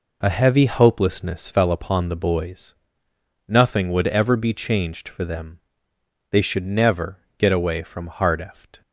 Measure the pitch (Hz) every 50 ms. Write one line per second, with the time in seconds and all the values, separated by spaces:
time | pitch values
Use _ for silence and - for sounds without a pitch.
0 | _ _ _ _ - 98 85 - 127 131 127 143 143 123 - - 120 117 - -
1 | 98 95 - - - 87 82 - - - _ 101 92 87 87 - - - 98 90
2 | 87 85 85 82 90 87 85 80 82 87 92 - - - _ _ _ _ _ _
3 | _ _ _ _ _ _ _ _ _ - 104 120 123 - - 104 92 90 90 90
4 | 90 - - 104 107 117 123 113 113 117 110 - - - 113 101 90 82 80 -
5 | - - - - 90 82 82 82 80 80 82 80 _ _ _ _ _ _ _ _
6 | _ _ _ _ _ _ - 101 101 - - 101 90 92 101 107 113 117 95 85
7 | 82 87 95 _ _ _ _ _ - 98 95 90 87 85 82 82 82 - - 87
8 | 87 82 - - 95 87 82 80 80 - - _ _ _ - _ _ _